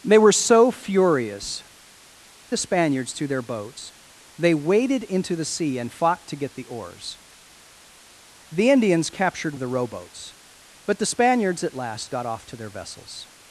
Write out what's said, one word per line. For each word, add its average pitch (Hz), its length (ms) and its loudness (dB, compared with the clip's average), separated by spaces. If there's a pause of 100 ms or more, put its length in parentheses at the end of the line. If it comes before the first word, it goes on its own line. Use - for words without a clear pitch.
They 208 140 6
were 214 140 10
so 233 400 6
furious 147 920 0 (840)
the 240 80 -2
Spaniards 147 580 0
to 151 120 -6
their 135 140 -4
boats, 117 520 -12 (440)
they 165 180 4
waded 214 480 2
into 185 320 -2
the 160 100 -6
sea 143 340 -4
and 120 140 -8
fought 170 360 0
to - 60 -8
get 139 200 -8
the 127 100 -12
oars. 101 540 -14 (1300)
The 208 200 4
Indians 196 400 4
captured 165 460 -4
of 135 60 -12
the 127 80 -6
rowboats, 120 680 -8 (500)
but 202 140 -2
the 214 60 -2
Spaniards 233 580 0
at 165 100 -4
last 120 380 -10
got 120 160 -6
off 113 220 -8
to - 80 -16
their 110 140 -14
vessels. - 580 -16 (220)